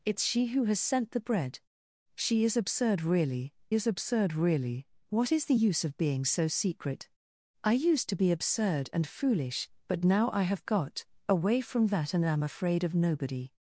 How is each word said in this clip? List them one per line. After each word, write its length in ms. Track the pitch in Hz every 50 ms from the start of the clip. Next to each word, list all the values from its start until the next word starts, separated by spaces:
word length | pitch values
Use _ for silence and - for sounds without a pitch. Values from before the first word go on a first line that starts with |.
| _
"It's 200 | 214 208 - -
she 240 | - - 240 247
who 160 | 233 240 269 247
has 160 | 208 214 202
sent 320 | - - 269 262 233 -
the 80 | - 240
bread. 400 | 220 - 226 185 139 127 - - _ _ _ _ _ _ _ _ _ _ _
She 280 | - - - 233 220 220
is 140 | 226 -
absurd 460 | 240 190 - - - 247 226 208 170 160
really 500 | 165 180 180 160 135 127 123 127 139 _ - - _ 220
is 140 | 220 -
absurd 480 | 233 190 - - - 247 226 208 180 156
really, 520 | 156 170 175 165 143 127 123 120 127 139 _ - - _ _
what 240 | 208 220 247 -
is 140 | 320 311 -
the 80 | -
use 300 | 269 226 220 214 165 -
of 140 | - 151 139
being 300 | - 165 147 139 131 135
so 200 | - - - 160
secret? 640 | 160 - - - 190 165 _ - 143 135 - - _ _ _ _ _ _ _ _ _ _ _ -
I 80 | 214
used 380 | 226 254 302 339 320 262 - -
to 60 | 196
be 140 | 170 196 180
absurd 600 | 175 165 - - - - 220 196 165 143 135 -
and 140 | - 165 160
foolish, 640 | - - - 285 269 233 170 135 127 - - - - - - _
but 180 | - 185 170 175
now 260 | 180 190 208 226 247
I 120 | - 202
have 220 | 190 180 196 - _
got 400 | - 226 196 143 - _ - - _ - - _ -
away 340 | 196 170 160 202 233 254
from 240 | 240 - - 240 226
that 260 | 202 202 170 147 147
and 120 | - 175 165
am 180 | 165 156 151
afraid 420 | 147 151 - - 185 175 175 175 175
of 100 | 165 170
nobody. 580 | 175 170 170 160 147 139 127 131 127 127 - _ _ _ _